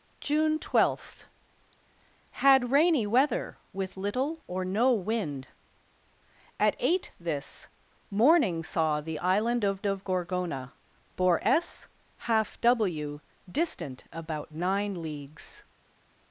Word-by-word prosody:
June 310 +1 +2
twelfth. - - 0 1.1
Had 265 -3 +4
rainy 295 -4 +4
Weather, 250 +5 +1
with 190 -1 -5
little 255 +11 -2
or 185 +1 -3
no 220 +8 +3
Wind. 190 - -2 1.1
At - - +3
eight 375 -7 +1
this 160 -5 -3 0.4
Morning 215 - +4
saw 160 -2 0
the 155 0 -5
Island 215 +6 +1
of 195 -1 0
of 195 -1 -1
Gorgona; 180 -8 -2 0.4
bore 185 -2 +3
S. 340 - +1 0.3
half 220 -2 0
W. 175 -12 +1 0.3
distant 175 - -2
about 160 -2 -6
nine 195 +5 -1
Leagues. 150 -3 -8
195 Hz, 105 wpm, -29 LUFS, 165-245 Hz, 1.1 s, Had